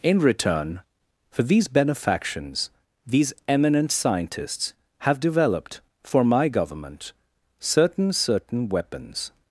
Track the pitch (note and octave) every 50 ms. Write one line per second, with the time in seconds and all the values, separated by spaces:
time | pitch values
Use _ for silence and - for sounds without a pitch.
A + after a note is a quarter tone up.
0 | - D#3+ F#3+ G3 D#3 C3 G#2+ - - G2+ E2 D#2 D2+ D#2+ E2+ F#2 _ _ _ _
1 | _ _ _ _ _ _ - - A#2+ B2+ F#3+ A3+ G3 - B2+ C#3+ C#3 C#3+ C#3+ -
2 | - G#2+ F#2 E2 - - - D#2+ C#2+ C#2 C2+ - - - _ _ _ _ _ _
3 | _ A#2 B2 C#3 D3+ C3+ - - _ - C#3 C#3 D3 D3+ D3 D3 D3+ D3 - -
4 | - C3+ G2 F2+ E2+ - - - G#2+ - - - - - - _ _ _ _ _
5 | - C#3 C#3+ C3 C#3 E3+ D#3+ E3 D#3+ B2 F#2 D#2+ - - - - _ _ _ _
6 | - - - C3+ A#2+ A#2+ A#2+ C3 D3+ D#3 A2+ G#2+ E2+ D#2 D#2 D2+ D2 C#2 D2 D#2
7 | - - _ _ _ _ _ _ _ _ _ _ - - - D3+ D#3+ F3+ - -
8 | G3 G3 F#3 - - - A2 F#2+ _ _ A#2 A#2+ A#2+ G#2 F#2+ F2 E2+ _ - C2+
9 | B1 - - - - - _ _ _ _